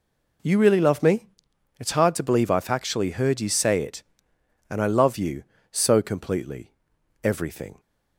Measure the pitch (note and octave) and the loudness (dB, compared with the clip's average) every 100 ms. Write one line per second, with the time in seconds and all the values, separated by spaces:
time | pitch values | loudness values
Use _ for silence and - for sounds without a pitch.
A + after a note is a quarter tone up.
0 | _ _ _ _ F3+ G3+ G#3+ F#3+ D#3 C#3+ | _ _ _ _ -2 4 4 4 2 4
1 | D#3 G#3 - _ _ _ _ _ - D3+ | 2 2 -4 _ _ _ _ _ -6 2
2 | E3+ D#3+ B2+ A#2+ A2 F#2 - B2+ - A#2+ | 2 2 0 2 2 0 0 -6 -4 -4
3 | F#2+ F2 C3 B2+ G#2 - A2+ G2 C#2+ - | -4 -2 -2 -2 -4 -2 0 0 -2 -10
4 | _ _ _ _ _ _ _ G#2 G#2 A2 | _ _ _ _ _ _ _ -4 0 2
5 | C3 A#2 F2 C#2 - _ _ - - A2 | 2 0 -6 -6 -14 _ _ -4 2 2
6 | - G2 - F#2 C2 C2 A1 _ _ _ | 2 -8 -4 -6 -6 -14 -16 _ _ _
7 | _ _ G#2 G2 D#2+ - G1+ - _ _ | _ _ -2 -2 -6 -8 -16 -16 _ _
8 | _ | _